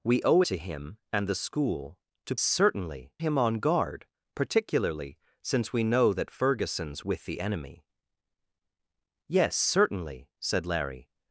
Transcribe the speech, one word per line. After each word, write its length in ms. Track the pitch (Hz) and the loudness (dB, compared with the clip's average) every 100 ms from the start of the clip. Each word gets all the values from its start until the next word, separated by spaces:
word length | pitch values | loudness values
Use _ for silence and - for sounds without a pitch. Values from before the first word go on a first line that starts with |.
We 200 | 113 123 | 2 2
owe 180 | 120 170 | 4 4
to 120 | 180 87 | 4 0
him 420 | 90 73 73 101 _ | -4 -8 -10 -14 _
and 160 | 104 98 | -2 0
the 80 | |
school 640 | 95 - 151 135 78 69 - _ _ | -2 -2 -2 -2 -2 -6 -14 _ _
to 100 | - - | -8 -4
certainly 760 | - - 196 101 87 69 65 _ | -2 2 2 2 -6 -8 -12 _
him 180 | 160 147 | -2 2
on 220 | 117 113 | 2 2
guard, 460 | 143 170 82 76 - _ _ - | 2 2 0 -4 -16 _ _ -4
particularly 840 | 139 226 - 139 92 78 71 - _ _ | 0 0 2 0 0 -2 -8 -12 _ _
since 300 | - 127 113 | -2 0 0
we 120 | 120 | 0
know 280 | 113 120 120 | 2 4 4
that 160 | 92 82 | 2 -4
Ferguson's 760 | - 135 123 92 - 78 73 95 | 0 0 0 -2 -4 -6 -6 -4
with 180 | 90 | -4
the 160 | - 80 | -4 -4
enemy." 460 | 101 95 69 76 _ _ _ _ _ _ _ _ _ _ _ _ _ _ _ | -2 -4 -6 -14 _ _ _ _ _ _ _ _ _ _ _ _ _ _ _
"Yes, 260 | 180 127 - | 2 2 0
certainly," 720 | - 185 208 95 80 65 64 _ | 0 2 2 0 -6 -10 -16 _
said 240 | - 95 85 | -4 -2 -2
Larry. 420 | 85 69 65 - _ _ | -2 -4 -8 -18 _ _